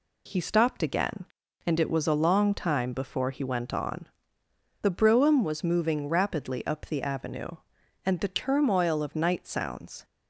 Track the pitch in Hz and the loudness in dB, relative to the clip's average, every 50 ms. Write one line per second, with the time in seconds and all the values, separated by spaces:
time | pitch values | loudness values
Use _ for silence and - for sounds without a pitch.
0 | _ _ _ _ _ - - 185 - - - 214 233 254 - - 165 135 - 85 | _ _ _ _ _ -4 -4 -4 -4 2 2 4 4 4 2 -2 -2 -2 0 -2
1 | 67 - - - 180 _ _ _ _ _ _ _ _ 175 165 160 160 - - 160 | -2 -2 -4 -8 -14 _ _ _ _ _ _ _ _ 0 2 2 2 2 0 0
2 | 147 165 151 151 156 170 185 202 208 208 202 - - 175 151 131 120 127 123 131 | 2 2 2 2 2 4 4 4 2 2 0 0 -2 0 0 0 0 -2 -4 -6
3 | 123 - - 127 127 131 127 - 131 131 127 120 120 - - - - - - - | -6 -4 -4 -2 -2 -2 -2 -4 -4 -4 -2 -4 -4 -4 -4 -4 -4 -4 -6 -8
4 | 170 _ _ _ _ _ _ _ _ _ _ _ _ _ _ _ - 202 180 - | -10 _ _ _ _ _ _ _ _ _ _ _ _ _ _ _ -2 -2 2 4
5 | 220 220 226 247 277 311 302 277 202 156 156 - - 170 170 175 156 160 156 151 | 4 4 6 6 4 4 4 4 2 0 -2 -2 0 0 0 0 0 0 -2 -2
6 | 143 143 160 175 196 208 - 151 131 - 131 123 - - 151 - - - 156 139 | -2 0 0 0 0 0 -2 -6 -4 -4 -6 -4 -2 -4 -4 -4 -4 -4 -4 -4
7 | - 139 139 135 - - 120 - - - 170 - _ _ _ _ _ _ _ _ | -2 -4 -4 -4 -6 -8 -8 -6 -8 -8 -10 -12 _ _ _ _ _ _ _ _
8 | _ 190 185 165 - 185 _ - - - 269 285 294 247 196 185 175 170 156 151 | _ -2 0 0 -2 -4 _ -4 -2 0 2 4 4 4 4 4 4 2 2 0
9 | 151 143 - 156 160 175 180 - _ - - - 98 67 62 - - 180 - - | -2 -2 -2 0 0 0 0 -2 _ -6 -6 -4 -4 -4 -6 -10 -12 -14 -16 -18
10 | - _ _ _ _ | -20 _ _ _ _